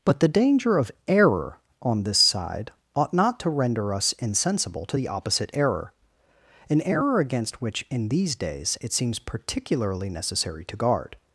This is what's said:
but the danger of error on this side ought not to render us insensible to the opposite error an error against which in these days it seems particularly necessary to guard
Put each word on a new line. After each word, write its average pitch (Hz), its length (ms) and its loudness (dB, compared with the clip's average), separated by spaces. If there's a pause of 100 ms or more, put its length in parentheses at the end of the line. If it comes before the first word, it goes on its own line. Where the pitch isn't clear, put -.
but - 160 4
the 165 80 6
danger 233 500 4
of 127 140 0 (160)
error 156 500 4 (240)
on 110 220 0
this 101 140 0
side 85 540 0 (240)
ought 143 180 0
not 214 280 2
to 175 80 0
render 120 440 0
us 98 200 -2
insensible 101 720 -2
to - 120 -4
the 131 120 -2
opposite - 460 -4
error 127 400 0 (760)
an 156 120 4
error 254 380 2
against 127 420 -2
which 110 280 -6
in 113 200 -2
these 160 260 0
days 76 440 -6
it 117 120 -8
seems 120 260 -2
particularly 101 920 -4
necessary 82 560 -6
to - 100 -10
guard 110 400 -2 (180)